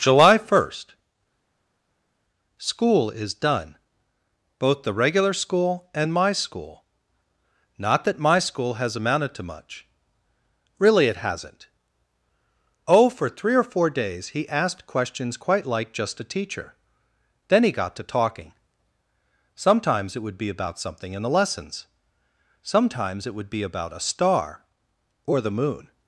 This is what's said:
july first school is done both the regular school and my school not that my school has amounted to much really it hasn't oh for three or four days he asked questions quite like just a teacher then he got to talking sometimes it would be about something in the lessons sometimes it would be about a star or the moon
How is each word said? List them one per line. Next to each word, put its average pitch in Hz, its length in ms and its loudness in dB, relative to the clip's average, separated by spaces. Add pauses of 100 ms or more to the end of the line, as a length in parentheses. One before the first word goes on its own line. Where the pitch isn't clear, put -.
july 151 280 8
first 190 600 0 (1600)
school 202 500 0
is 107 240 -8
done 101 420 -2 (840)
both 139 240 2
the 107 100 -4
regular 165 400 2
school 180 640 -4
and 156 180 -2
my 180 180 2
school 78 540 -10 (920)
not 110 260 0
that 196 140 -2
my 160 200 2
school 123 360 -4
has 117 220 -4
amounted 131 400 -2
to 101 60 -12
much 80 440 -16 (920)
really 196 280 6
it 104 180 -2
hasn't - 440 -8 (1200)
oh 220 220 8
for 151 220 -2
three 233 240 -2
or 254 80 4
four 175 260 0
days 101 480 -6
he 147 140 -4
asked 156 420 -4
questions 123 460 -4
quite 190 280 -2
like 113 280 -4
just - 260 -6
a 117 60 -10
teacher - 500 -10 (720)
then 214 160 6
he 220 80 4
got 90 240 -4
to 104 80 -12
talking 110 500 -2 (1000)
sometimes 131 640 0
it 113 60 -6
would 104 140 -8
be 104 120 -4
about 90 320 -6
something 92 320 -10
in 98 100 -8
the 131 140 0
lessons 120 500 -4 (760)
sometimes 110 640 -2
it 110 100 -8
would 104 140 -10
be 107 140 -4
about 85 300 -6
a 87 80 -14
star 113 640 -2 (640)
or 139 140 0
the 104 160 -4
moon 127 340 -4 (180)